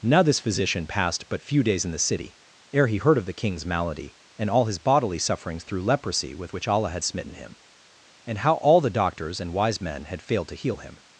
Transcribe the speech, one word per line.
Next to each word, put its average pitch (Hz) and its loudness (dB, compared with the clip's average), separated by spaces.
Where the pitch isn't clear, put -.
Now 143 6
this 147 4
physician 92 0
passed 87 -2
but - -4
few 143 0
days 107 2
in 87 -4
the 80 -6
city, - -2
ere 139 4
he 110 0
heard 131 4
of 90 -4
the 92 -6
King's 87 -4
malady 82 -4
and 104 -2
all 117 4
his 104 -4
bodily 127 2
sufferings 85 -4
through 92 -4
leprosy 98 -2
with 87 -10
which 95 -6
Allah 104 2
had 85 -6
smitten - -6
him; 55 -16
and 107 -6
how 156 2
all 160 6
the 131 0
doctors 90 -2
and 87 -6
wise 104 2
men 73 -6
had 82 -10
failed 98 -2
to - -10
heal 110 -4
him. - -18